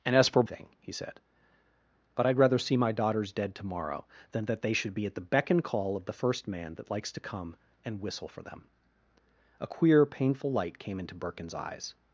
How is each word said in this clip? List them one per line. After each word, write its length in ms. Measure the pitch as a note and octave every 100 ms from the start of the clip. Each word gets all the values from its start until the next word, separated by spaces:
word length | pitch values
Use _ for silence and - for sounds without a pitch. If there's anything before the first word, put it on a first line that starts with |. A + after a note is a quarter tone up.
"And 120 | -
as 140 | C3 B2+
for 140 | C3
thing," 260 | A#2 - - _
he 140 | -
said. 260 | - - - _ _ _ _ _ _ _ _ _
"But 120 | - B2
I'd 120 | C3
rather 200 | C3 B2
see 180 | - B2+
my 160 | A#2+
daughters 400 | A2 G#2+ A2 G2+
dead 220 | - G2+
tomorrow 520 | - G2+ F2 D2+ C#2+ - - -
than 140 | A2+
that 180 | G#2+ A2
they 100 | G#2+
should 220 | A2 A2
be 140 | G2 G2+
at 80 |
the 60 | -
beck 280 | F2+ C3+ -
and 160 | F3
call 320 | - A2 G2 G2
of 80 |
the 80 | F#2
first 340 | - B2 B2 -
man 280 | F#2 E2
that 160 | E2 -
likes 200 | G#2 -
to 80 | -
come 360 | - G2+ E2+ E2+ _ _
and 160 | A#2+ G#2+
whistle 280 | G2 - D#2+
for 140 | -
them." 260 | - - - _ _ _ _ _ _ _ _ _
A 80 | A#2
queer 380 | - E3 D#3
painful 460 | C#3+ - C3+ C3+ C#3+
light 260 | A#2+ F2 -
came 220 | - F#2+
into 160 | F2+
Birkin's 400 | E2+ F2 - E2+
eyes. 400 | D#2 D#2 - - - _